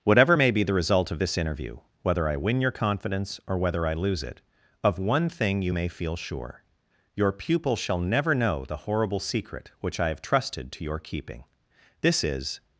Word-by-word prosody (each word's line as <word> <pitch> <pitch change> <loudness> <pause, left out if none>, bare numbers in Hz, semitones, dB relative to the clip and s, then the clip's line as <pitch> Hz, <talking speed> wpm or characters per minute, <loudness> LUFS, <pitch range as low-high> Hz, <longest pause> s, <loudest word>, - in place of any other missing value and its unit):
Whatever 130 +11 +9
may 135 -6 +7
be 105 -2 +3
the 100 - 0
result 95 0 +3
of 80 - -5
this 90 0 0
interview 80 -5 -4 0.3
whether 90 -3 +2
I 75 - -1
win 110 - +1
your 130 0 +3
confidence 100 -3 -2
or 95 - -1
whether 85 -2 0
I 80 0 0
lose 90 -1 -1
it - - -10 0.4
of - - +3
one 145 - +2
thing 100 -10 0
you 90 -1 -1
may 90 0 -1
feel 85 0 -5
sure: - - -9 0.5
your 100 -1 +2
pupil 135 - 0
shall 90 -2 -1
never 140 - +2
know 95 - 0
the - - -8
horrible 105 -2 0
secret - - -5
which - - -4
I 85 - +1
have 80 - -5
trusted 65 0 -1
to 85 - -10
your 75 +1 -4
keeping. 80 - -10 0.6
This - - +4
is 65 -1 -3
95 Hz, 195 wpm, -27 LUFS, 85-105 Hz, 0.6 s, Whatever